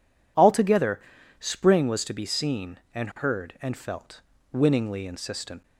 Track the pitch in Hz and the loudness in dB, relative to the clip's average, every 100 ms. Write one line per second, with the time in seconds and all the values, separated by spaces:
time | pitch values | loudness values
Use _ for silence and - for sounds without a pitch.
0 | _ _ _ - 190 214 196 208 120 98 | _ _ _ 6 6 6 2 2 0 -4
1 | - - - _ - - 185 185 131 110 | -10 -20 -20 _ -12 2 4 6 2 -2
2 | - 107 104 - 151 120 92 82 _ 117 | -6 -8 -6 -4 -4 -4 -8 -14 _ -10
3 | 117 - 143 107 87 - 131 120 - 90 | -10 -4 -4 -4 -8 -10 -8 -8 -8 -10
4 | _ - _ _ _ 127 147 131 110 98 | _ -20 _ _ _ 2 4 4 0 -6
5 | 95 87 - 101 - 87 _ | -8 -10 -10 -10 -10 -16 _